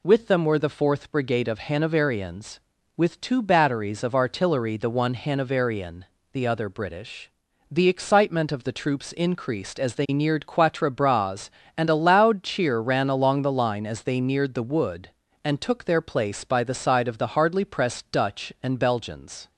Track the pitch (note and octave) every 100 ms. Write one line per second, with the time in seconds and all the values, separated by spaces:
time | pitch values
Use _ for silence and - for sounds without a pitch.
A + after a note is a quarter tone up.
0 | D#3+ A3+ - F#3 D#3 D3+ D3 - D3 C#3+
1 | - D3+ B2 B2 A#2 G#2+ - D3 D#3+ D#3+
2 | D3 A2+ F2+ F2+ - - _ _ _ -
3 | E3+ - - B3+ G3 F3 D3 A#2 G#2 G#2+
4 | B2 C3 B2+ - F3+ C#3+ A2+ G#2+ A#2+ B2
5 | B2 B2 D3+ C#3 B2+ C3+ B2 G#2+ F2 E2+
6 | - _ _ C3+ A#2+ A#2 G#2 G#2 F#2+ E2
7 | A#2 - - _ _ _ _ D3 F3+ F3+
8 | - G#3 G#3+ E3 D#3 C#3 B2+ - D3 C#3+
9 | - - F3 F3 - G#2 F#2+ - C3 -
10 | C#3+ C#3 D#3 D#3 - - D#3+ - D3+ B2+
11 | C#3 A#2 F#2+ G2+ - _ - - E3 D#3
12 | E3+ F#3+ A3 G3+ - - E3 A2+ A2+ C3
13 | C3+ C3+ C3+ C#3 C#3 C3 A#2 G#2 G#2+ A2+
14 | - B2+ B2+ C3+ C#3 B2 A#2 D#3 A2+ F2
15 | F#2+ _ _ _ D3+ C#3+ - B3 - E3
16 | - C#3 G#2 G2 - B2+ B2 B2+ D3 B2+
17 | A#2+ A2+ A#2+ - E3 F#3 G3 - B2 -
18 | _ D3 G#2 - - - C3 B2+ B2 B2
19 | - D2 C#2+ - -